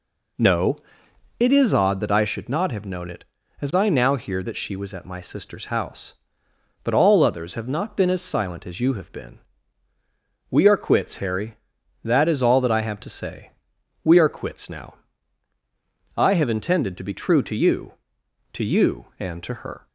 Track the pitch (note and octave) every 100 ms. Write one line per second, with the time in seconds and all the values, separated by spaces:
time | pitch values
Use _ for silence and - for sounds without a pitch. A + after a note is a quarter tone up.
0 | _ _ _ - G#2+ E2+ G2 C#3+ _ _
1 | _ _ _ _ A#3+ C#4 B3 B2+ F#2+ G2
2 | G2 G#2 G#2+ - - C#3+ F3+ A2 G2+ F2+
3 | F2 F2 - _ _ - C#3+ F3 G#3+ C#3
4 | B2+ C#3 - F#2 G2 G2 - G2 G2 F#2
5 | F2+ F2+ - G2+ - F#2+ - A#2 D#2+ -
6 | - _ _ _ _ _ _ _ - A2
7 | F3+ G3+ C3 E2+ E2+ A#2 A2+ D3 G#3+ -
8 | F3+ F3+ - B2 F#2+ E2+ - F2+ B2 A#2
9 | E2+ - A#1 A#1 _ _ _ _ _ _
10 | _ _ _ _ _ B2+ G3 G3+ - A2+
11 | F2+ - F#2+ F#2 A2 - _ _ _ _
12 | A2+ B2+ D#3+ C#3+ B2 C3 B2 A2 A2 G#2
13 | G#2+ - E2+ - - _ _ _ _ _
14 | D#3+ F3 D#3 - F2 - - D#2 A1 -
15 | _ _ _ _ _ _ _ _ _ _
16 | _ - C#3 F#3 C3 A2 - F3+ G#2+ F2+
17 | F#2+ - - D#3+ - A2 E3+ G2 - _
18 | _ _ _ _ _ - A2 F#3 F#3+ B1+
19 | - _ F#2+ E2+ - A#2+ - - _